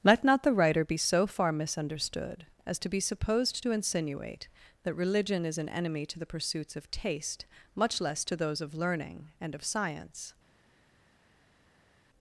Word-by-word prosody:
Let 210 +6 +9
not 270 -1 +7
the 290 -1 +5
writer 165 -5 +6
be 160 +1 -2
so 175 +4 +5
far 185 -4 +1
misunderstood, 155 +2 -3 0.2
as 175 - -3
to 195 - -4
be 195 - 0
supposed 220 +6 +1
to 245 -2 +1
insinuate 170 -9 -2 0.4
that - - -2
Religion 190 0 +1
is 160 0 -2
an 155 -1 -3
enemy 160 -4 -3
to 170 +3 -9
the 165 - -6
pursuits 160 -1 -4
of 150 - -11
taste, 155 +1 -4 0.3
much 225 +2 +2
less 145 +1 -1
to 180 - -1
those 155 -3 -1
of 160 -1 -8
learning 160 -2 -3
and 155 -3 -7
of 145 - -14
science. 160 - -4
165 Hz, 160 wpm, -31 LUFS, 155-195 Hz, 0.4 s, Let